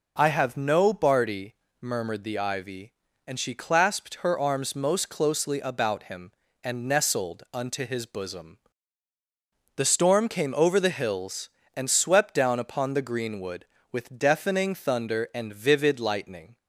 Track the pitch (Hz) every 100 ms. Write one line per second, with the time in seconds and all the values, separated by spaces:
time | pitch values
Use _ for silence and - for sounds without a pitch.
0 | _ - 151 151 160 - 139 160 208 208
1 | 147 135 113 101 98 _ _ _ 123 120
2 | 113 107 104 104 101 98 95 95 104 _
3 | _ _ - 131 - 120 - 165 190 -
4 | - - 180 175 143 139 135 139 139 190
5 | - - 151 151 - 143 131 123 113 101
6 | - 90 90 _ _ _ 127 123 123 143
7 | - 120 90 85 - 127 127 131 123 127
8 | 113 107 98 92 80 87 _ _ _ _
9 | _ _ _ _ _ _ _ - 135 -
10 | 175 202 220 - 143 131 170 196 185 135
11 | 117 95 95 - - _ _ - 131 -
12 | - 190 214 - 127 123 117 - 135 139
13 | 120 120 113 107 92 90 _ _ _ 123
14 | - 123 143 156 196 190 196 190 - 123
15 | 113 113 117 120 110 104 117 147 147 131
16 | 110 104 92 90 80 _